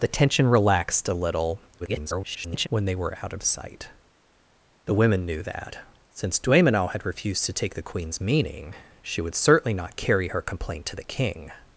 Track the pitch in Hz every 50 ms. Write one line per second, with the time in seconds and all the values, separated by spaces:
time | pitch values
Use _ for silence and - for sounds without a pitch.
0 | 113 - - - 143 139 - - 139 123 120 110 101 101 98 87 85 - - -
1 | - - 92 87 87 85 82 82 82 80 92 - - - _ _ 87 - - 76
2 | 76 - - 92 98 - - - - 85 87 - - - - 107 101 95 90 92
3 | 87 80 - - - - - 95 - - - - - - - - - - - _
4 | _ _ _ _ _ _ _ _ _ _ _ _ _ _ _ _ _ - 104 101
5 | 113 117 101 92 90 85 80 78 - - - - - - - - - - _ _
6 | _ _ _ - - 92 - - - 127 139 175 180 139 110 101 92 87 - 107
7 | - 95 - - - 104 92 - - - - - 113 95 - - - - - 95
8 | 85 80 80 - 90 101 139 156 113 71 73 71 73 76 - - - - - _
9 | _ - - - 82 85 - - - - 151 165 - 123 107 90 85 - - -
10 | - - 107 95 92 85 - 90 - - 98 - - - 85 78 - - - -
11 | - - - - 131 101 90 82 76 73 - - - - _